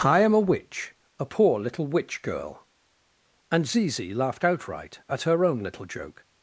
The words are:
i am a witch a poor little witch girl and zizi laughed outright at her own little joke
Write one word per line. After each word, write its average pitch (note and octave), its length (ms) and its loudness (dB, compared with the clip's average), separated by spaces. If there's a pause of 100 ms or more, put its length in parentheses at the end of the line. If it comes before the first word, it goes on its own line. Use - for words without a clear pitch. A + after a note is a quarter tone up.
i D3+ 180 6
am G#3+ 120 6
a G#3+ 60 6
witch - 560 -2 (240)
a C#3 80 -6
poor D3+ 340 4
little B2+ 260 -4
witch C#3+ 380 -4
girl C#2+ 460 -8 (800)
and E3 160 2
zizi B2 480 -2
laughed B2+ 300 -2
outright F2+ 640 -4
at C3 140 -4
her E3+ 220 2
own C#3 160 0
little F#2+ 240 -8
joke D2+ 400 -14 (180)